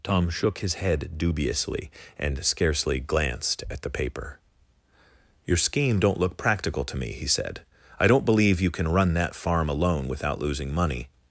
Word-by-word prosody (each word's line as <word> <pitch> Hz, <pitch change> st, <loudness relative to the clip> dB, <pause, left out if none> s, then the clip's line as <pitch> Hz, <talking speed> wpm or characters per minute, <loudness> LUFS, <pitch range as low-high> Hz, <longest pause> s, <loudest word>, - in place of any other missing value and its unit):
Tom 90 Hz, -3 st, +1 dB
shook 90 Hz, +4 st, -1 dB
his 95 Hz, -5 st, -1 dB
head 80 Hz, -, -2 dB
dubiously 80 Hz, -3 st, -2 dB, 0.3 s
and 70 Hz, -3 st, -3 dB
scarcely 70 Hz, -3 st, +2 dB
glanced 70 Hz, -1 st, -1 dB
at -, -, -10 dB
the -, -, -5 dB
paper. 60 Hz, -, -6 dB, 1.1 s
"Your 90 Hz, -, +2 dB
scheme 120 Hz, +4 st, +3 dB
don't 100 Hz, -2 st, +3 dB
look 90 Hz, 0 st, 0 dB
practical 110 Hz, -6 st, 0 dB
to -, -, -7 dB
me," 65 Hz, -2 st, -5 dB
he -, -, -9 dB
said. -, -, +1 dB, 0.4 s
"I -, -, +6 dB
don't 130 Hz, +3 st, +5 dB
believe 105 Hz, -5 st, +5 dB
you 90 Hz, -2 st, +2 dB
can 90 Hz, -3 st, -2 dB
run 90 Hz, +1 st, +3 dB
that 85 Hz, 0 st, -1 dB
farm 85 Hz, -2 st, 0 dB
alone 75 Hz, -1 st, 0 dB
without 65 Hz, -, -3 dB
losing 70 Hz, -1 st, -4 dB
money. 75 Hz, -8 st, -2 dB
85 Hz, 170 wpm, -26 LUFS, 75-95 Hz, 1.1 s, I